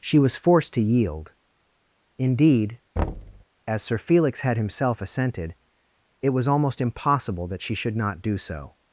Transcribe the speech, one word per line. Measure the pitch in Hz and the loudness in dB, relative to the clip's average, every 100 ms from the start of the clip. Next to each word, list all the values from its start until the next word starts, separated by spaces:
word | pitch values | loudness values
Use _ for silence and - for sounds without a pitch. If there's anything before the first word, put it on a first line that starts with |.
She | - 151 | 4 4
was | 135 | 4
forced | - 175 170 - | 2 4 4 2
to | - | -2
yield. | 107 123 98 78 82 _ _ _ _ _ _ _ _ - | 2 2 2 -4 -12 _ _ _ _ _ _ _ _ -4
Indeed, | 131 123 156 123 107 117 _ - - - - - _ _ - | -2 4 4 4 0 -6 _ -4 -4 -6 -16 -20 _ _ -6
as | 110 | -4
Sir | - 113 | -2 -4
Felix | - 170 151 - | 2 2 2 0
had | 131 113 | -2 0
himself | 104 - 131 117 | -2 -2 -2 -2
assented, | 95 - 127 117 82 - _ _ _ _ _ _ | -4 -2 -4 -4 -10 -12 _ _ _ _ _ _
it | 135 | 0
was | 131 123 | 0 2
almost | 147 143 - | 2 0 0
impossible | 123 - 143 139 - 87 90 | -4 -2 0 0 -2 -6 -6
that | 95 | -8
she | - | -6
should | 107 120 110 | -4 -4 -2
not | 104 92 | -4 -4
do | 110 98 | -4 -4
so. | - 78 67 _ _ | -4 -10 -12 _ _